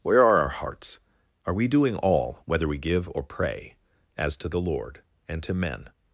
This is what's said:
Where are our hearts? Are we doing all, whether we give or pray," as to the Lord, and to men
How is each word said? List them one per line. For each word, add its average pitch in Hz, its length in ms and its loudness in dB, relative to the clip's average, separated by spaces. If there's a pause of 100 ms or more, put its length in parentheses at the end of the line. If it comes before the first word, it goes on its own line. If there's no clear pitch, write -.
Where 110 200 6
are 107 160 6
our 71 100 2
hearts? - 500 -10 (460)
Are 92 80 -2
we 110 140 0
doing 135 280 2
all, 76 500 2
whether 80 220 0
we 73 120 -4
give 87 340 0
or - 80 -4
pray," - 540 -6 (400)
as 73 220 -4
to - 100 -8
the 87 140 -2
Lord, 69 400 -4 (260)
and 80 160 -6
to 92 100 -4
men 82 360 -6 (240)